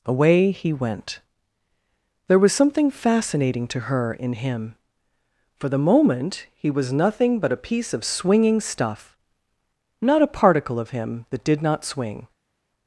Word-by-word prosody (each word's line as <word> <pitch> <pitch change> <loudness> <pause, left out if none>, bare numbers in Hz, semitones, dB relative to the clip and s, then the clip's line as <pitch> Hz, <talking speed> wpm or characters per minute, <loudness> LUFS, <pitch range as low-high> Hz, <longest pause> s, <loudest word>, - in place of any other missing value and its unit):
Away 165 +10 +4
he 175 -3 -3
went. 120 -9 -6 1.1
There 185 0 +6
was 200 -1 +5
something 290 +1 +3
fascinating 150 - -1
to 130 - -6
her 120 -2 -3
in 125 -1 -6
him. 115 -2 -7 0.8
For - - -4
the 135 0 -2
moment 170 - +2
he 150 - -3
was 140 -3 -3
nothing 215 - +1
but 135 - -1
a 125 - -1
piece 235 0 -5
of - - -5
swinging 220 +4 +2
stuff; 210 - -6 0.8
not 290 +6 +3
a 290 - +5
particle 150 - +2
of 115 0 -9
him 115 -1 -8
that 130 - -8
did 150 -1 +1
not 155 -1 -2
swing. 115 -7 -8
150 Hz, 150 wpm, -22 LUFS, -, 1.1 s, There